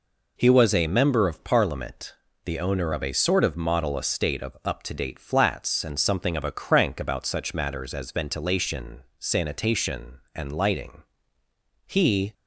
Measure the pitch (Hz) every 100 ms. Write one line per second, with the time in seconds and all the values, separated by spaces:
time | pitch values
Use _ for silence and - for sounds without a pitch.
0 | _ _ _ _ 123 127 113 95 80 101
1 | 143 120 92 78 - 120 98 69 58 -
2 | - - _ _ - 76 92 95 85 78
3 | 67 69 - 190 110 78 82 85 78 69
4 | - - 90 67 67 - 95 - - 73
5 | 67 - - 131 107 - - - 80 71
6 | - 95 92 80 73 - - 151 80 -
7 | 69 65 - 80 - 82 71 69 67 71
8 | 65 - 73 80 82 92 - 69 57 60
9 | - _ - 98 78 - 110 113 - 65
10 | 58 62 _ - 69 76 101 80 58 -
11 | _ _ _ _ _ _ _ _ _ 196
12 | 160 101 101 _